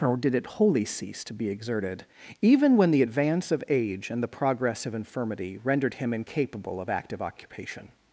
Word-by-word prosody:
Nor 125 -4 +2
did 130 +1 +1
it 125 - 0
wholly 210 - +3
cease - - -6
to - - -10
be 110 -1 -4
exerted 100 -2 -5 0.4
even 275 +4 +7
when 190 -6 +6
the 140 -3 +6
advance 145 +9 +1
of 160 - +1
age 110 -9 -1
and 120 +1 -3
the - - 0
progress 125 -3 -1
of 120 -3 -6
infirmity 105 -4 -6
rendered 135 0 +1
him 120 -3 -3
incapable 115 - -4
of 95 - -8
active - - -4
occupation. - - -10
125 Hz, 185 wpm, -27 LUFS, 110-145 Hz, 0.4 s, even